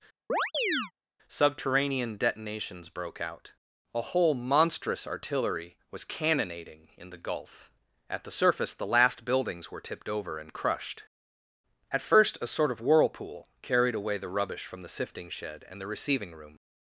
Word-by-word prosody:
Subterranean 135 -5 +1
detonations 105 -6 -2
broke 85 0 -8
out; 85 0 -7 0.4
a 115 - +1
whole 170 +1 +3
monstrous 145 +7 +2
artillery 85 +2 -3
was - - -8
cannonading 85 - -2
in 90 +2 -15
the 90 - -13
gulf. - - -8 0.4
At - - -5
the - - -12
surface, - - +2
the - - -6
last 125 0 +5
buildings 120 -10 -1
were - - -8
tipped - - -8
over 100 -7 -4
and 80 0 -12
crushed. - - -3 0.9
At - - +1
first 215 0 +6
a 120 - -2
sort 150 +4 +2
of 115 - -9
whirlpool 155 +5 +3
carried 125 -1 +3
away 105 -1 -2
the 95 - -8
rubbish 100 +1 -3
from 95 - -12
the 85 - -11
sifting 85 -1 -5
shed 75 -1 -8
and 95 +1 -13
the 95 - -7
receiving 105 - -1
room. 75 -1 -17
105 Hz, 150 wpm, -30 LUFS, 85-130 Hz, 0.9 s, first